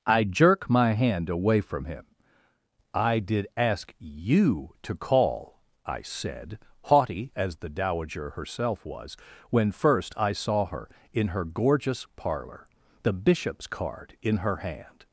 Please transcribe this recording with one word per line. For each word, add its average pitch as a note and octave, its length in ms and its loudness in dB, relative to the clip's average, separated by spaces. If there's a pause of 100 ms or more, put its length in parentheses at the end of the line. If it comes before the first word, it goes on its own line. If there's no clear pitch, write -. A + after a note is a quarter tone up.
I A2+ 180 4
jerk D#3+ 460 4
my B2 240 4
hand G#2 360 0
away G2 320 2
from C#2+ 240 -8
him. D#2 200 -10 (880)
"I A2+ 260 2
did G2+ 360 0
ask A2+ 440 -2
you E2+ 840 0
to G#2+ 120 -4
call," G2 640 0 (260)
I A#1+ 160 -6
said, - 580 -10 (240)
haughty B2+ 520 2
as F#2+ 220 -4
the E2+ 120 -12
Dowager D#2+ 640 -6
herself G#2 540 -6
was A#1 300 -12 (340)
when A2 220 4
first - 460 2
I G#2+ 160 0
saw G#2 320 -2
her E2 240 -10 (240)
in A2 160 0
her F2 160 -4
gorgeous B2 720 -2
parlor, C2+ 520 -6 (360)
the G#2+ 100 2
Bishop's G2+ 540 0
card - 560 -8
in G#2+ 160 2
her G2 180 0
hand. - 560 -12